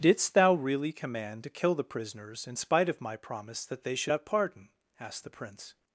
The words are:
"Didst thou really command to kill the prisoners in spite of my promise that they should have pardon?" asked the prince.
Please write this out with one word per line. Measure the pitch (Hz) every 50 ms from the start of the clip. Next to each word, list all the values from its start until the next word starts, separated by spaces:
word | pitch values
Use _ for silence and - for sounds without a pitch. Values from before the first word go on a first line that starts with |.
"Didst | 151 165 185 - - - -
thou | 202 185 190 185
really | 160 131 135 139 139 147 160
command | 151 - - 131 120 113 107 104 107 113 113
to | 143
kill | _ - - 175 175
the | 147 131
prisoners | _ - 117 113 107 104 107 104 104 110 - -
in | 131 123
spite | - - _ 165 165 185
of | 175 151 _
my | 127 110 110
promise | 107 - - 123 107 104 110 117 - -
that | - 131 - _
they | 127 131
should | 127 - -
have | 147 151 _
pardon?" | - - 214 202 175 _ 98 95 _ _ _ _ _ _ _
asked | 120 107 - - -
the | 110
prince. | - - 127 107 101 101 - - - _ _ _